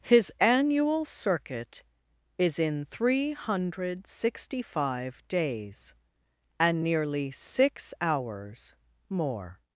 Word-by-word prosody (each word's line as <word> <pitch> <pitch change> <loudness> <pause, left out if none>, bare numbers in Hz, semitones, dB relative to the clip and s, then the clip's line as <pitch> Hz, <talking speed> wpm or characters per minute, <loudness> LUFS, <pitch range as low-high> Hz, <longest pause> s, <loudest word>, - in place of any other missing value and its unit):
His 235 -4 +6
annual 290 +5 +5
circuit 140 - -2 0.5
is 175 -4 +2
in 150 -2 0
three 260 - +1
hundred 185 -5 -3
sixty 245 +2 -2
five 130 - -3
days, 120 - -3 0.6
and 165 0 +4
nearly 150 -4 0
six 265 - +1
hours 120 -9 -3 0.3
more.' 125 - -4
165 Hz, 90 wpm, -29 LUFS, -, 0.6 s, His